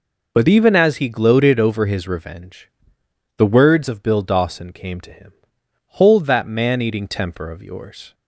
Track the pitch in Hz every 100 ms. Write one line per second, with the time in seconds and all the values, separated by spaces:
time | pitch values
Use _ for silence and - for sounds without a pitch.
0 | _ _ _ 117 127 214 220 190 165 131
1 | 127 110 113 127 143 120 110 110 104 98
2 | 90 87 - 87 90 - _ _ _ _
3 | _ _ _ _ 107 117 147 165 135 107
4 | 113 107 95 95 90 - 90 - 95 90
5 | - - - _ _ _ _ _ _ -
6 | 196 220 143 123 107 110 120 123 117 107
7 | 101 - 90 - 82 85 95 92 - -
8 | - _